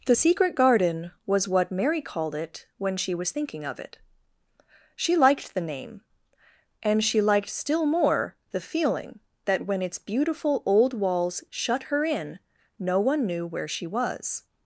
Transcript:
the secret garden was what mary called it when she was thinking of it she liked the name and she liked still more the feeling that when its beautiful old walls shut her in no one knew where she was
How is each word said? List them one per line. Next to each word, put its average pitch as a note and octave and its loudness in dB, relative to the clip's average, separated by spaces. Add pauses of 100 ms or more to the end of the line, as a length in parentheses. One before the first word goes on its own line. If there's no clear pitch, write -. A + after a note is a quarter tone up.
the B3 6
secret F4 4
garden F3+ 2 (160)
was G3 0
what F3+ 2
mary C#4 0
called D#3+ -6
it D#3 -10 (100)
when F#3+ -4
she F#3 -4
was F3 -4
thinking C#4 -6
of C3+ -6
it - -14 (960)
she F4 0
liked C#4 4
the F#3 -2
name C#3+ -10 (800)
and G#3+ 2
she G#3+ 2
liked G#3 2
still D#4 -2
more C#4 2 (140)
the F#3 -4
feeling C4 -2 (260)
that F#3 0
when F#3+ 0
its F3+ -4
beautiful D4 0
old A3 4
walls F3+ -2
shut - -4
her D4 0
in F#3+ -4 (380)
no F3+ 2
one C4+ 2
knew E3+ -2
where D#3 -6
she - -6
was G#3 -4 (240)